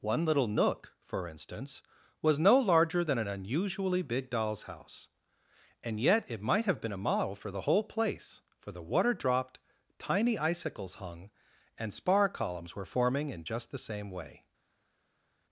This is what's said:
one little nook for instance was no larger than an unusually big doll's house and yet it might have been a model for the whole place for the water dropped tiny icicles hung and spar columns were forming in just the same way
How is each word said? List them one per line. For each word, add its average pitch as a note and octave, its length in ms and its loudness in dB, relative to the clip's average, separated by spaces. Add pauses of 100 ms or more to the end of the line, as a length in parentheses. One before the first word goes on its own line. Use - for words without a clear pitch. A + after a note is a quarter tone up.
one B2 240 0
little C#3+ 220 4
nook C3+ 520 0
for F#2 280 -4
instance F2+ 560 -10 (400)
was D#3 160 4
no G3 180 8
larger F3 460 4
than D#3 160 2
an G#2+ 100 0
unusually F3+ 760 -2
big B2+ 280 -4
doll's A2 320 -2
house - 480 -12 (760)
and A2 160 -2
yet F#3 280 4
it G#2+ 140 -6
might D#3 220 2
have D3 160 0
been G#2+ 140 -4
a F#2+ 100 -6
model C3+ 320 0
for G2+ 160 -8
the F#2+ 100 -4
whole F#3+ 220 4
place - 560 -4 (200)
for - 100 -12
the F2 120 -10
water E3 320 2
dropped B2+ 440 -2 (400)
tiny G#3+ 400 0
icicles D3 580 -4
hung F2 360 -10 (480)
and A2 120 -4
spar G3 380 2
columns F2+ 460 -4
were G2 100 -6
forming C3+ 440 0
in F2 140 -8
just A#2 300 -6
the C#3+ 80 -8
same G#2 320 -6
way D#2+ 360 -10 (1040)